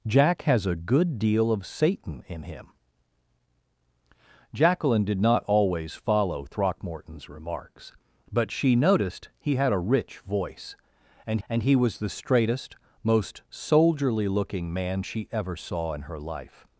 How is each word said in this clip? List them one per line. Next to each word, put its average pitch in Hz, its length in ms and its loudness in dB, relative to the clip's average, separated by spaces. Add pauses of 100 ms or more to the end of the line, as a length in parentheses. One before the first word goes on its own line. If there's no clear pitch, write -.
Jack 139 360 4
has 117 220 2
a 90 100 2
good 120 440 0
deal 110 320 2
of 101 140 -2
Satan - 640 -2
in 82 160 -8
him." 82 300 -14 (1800)
Jacqueline 127 520 2
did 98 160 0
not 113 240 4
always 92 480 0
follow 95 520 -2
Throckmorton's 82 840 -6
remarks, 78 640 -10 (380)
but 110 200 0
she 131 240 2
noticed 131 640 2
he 147 180 -2
had 131 160 2
a 98 60 2
rich 104 420 0
voice, 95 560 -6 (500)
and 110 220 -2
and 117 160 -2
he 135 120 4
was 123 220 2
the 104 120 -2
straightest, 120 680 0 (260)
most 110 460 0
soldierly 139 800 2
looking 95 440 -2
man 92 300 -2
she 110 280 -6
ever 92 260 -4
saw 82 360 -6
in 73 100 -8
her 78 160 -8
life. 76 480 -10 (120)